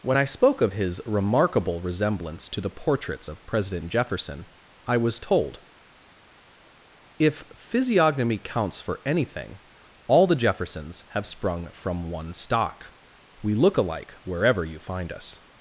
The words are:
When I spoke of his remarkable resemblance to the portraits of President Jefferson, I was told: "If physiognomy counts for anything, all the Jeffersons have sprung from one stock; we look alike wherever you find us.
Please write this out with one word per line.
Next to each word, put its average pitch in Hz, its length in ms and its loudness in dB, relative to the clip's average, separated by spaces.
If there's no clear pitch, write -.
When 131 140 2
I 135 80 4
spoke 262 380 4
of 107 100 4
his 92 340 -2
remarkable 104 760 2
resemblance 87 680 -2
to - 120 -6
the 95 80 -4
portraits - 600 -4
of 76 200 -12
President 92 420 -2
Jefferson, 90 560 -2
I 123 100 2
was 117 220 2
told: 101 420 0
"If 151 240 2
physiognomy 156 880 2
counts - 420 -4
for - 240 -6
anything, 127 540 -4
all 160 180 8
the 160 160 2
Jeffersons 87 680 -2
have 101 180 -2
sprung 85 460 -2
from 87 380 -4
one 82 220 -8
stock; - 600 -2
we 107 120 0
look 160 220 4
alike 82 480 -2
wherever 92 400 2
you 80 140 -8
find 90 340 -6
us. - 280 -8